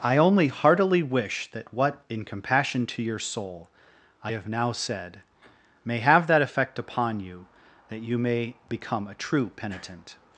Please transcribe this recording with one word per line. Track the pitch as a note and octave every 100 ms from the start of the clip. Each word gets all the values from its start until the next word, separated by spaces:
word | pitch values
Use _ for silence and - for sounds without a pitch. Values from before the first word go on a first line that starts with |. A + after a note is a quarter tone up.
"I | A#2+ C#3
only | F3 G3+ D3
heartily | - D3 F3 F#3+ F3+
wish | C#3+ B2+ G2+ - -
that | A2+ -
what, | A2+ C#3+ - _
in | A2
compassion | G#2 G2+ - C3 C#3+ C3 A#2
to | -
your | A2+ G#2+
soul, | - - G2 F2 E2+ _ _ _ _ _
I | G#2+
have | A2+ F#2+
now | A2+ A#2+
said, | A2+ - G2+ F2+ G2 _ _ - _ _ _
may | A#2 A#2
have | B2+ E3 E3
that | D#3
effect | C3+ - C3 -
upon | - - A#2 G#2+
you | F#2 F2+ - _ _ _ _
that | A2+
you | A2+ A#2+
may | A#2+ A#2+ A#2 - _
become | A2 - A2+ G2+
a | F#2+
true | - D3+ G#2+ -
penitent. | G#2+ F#2 - F2+ - - _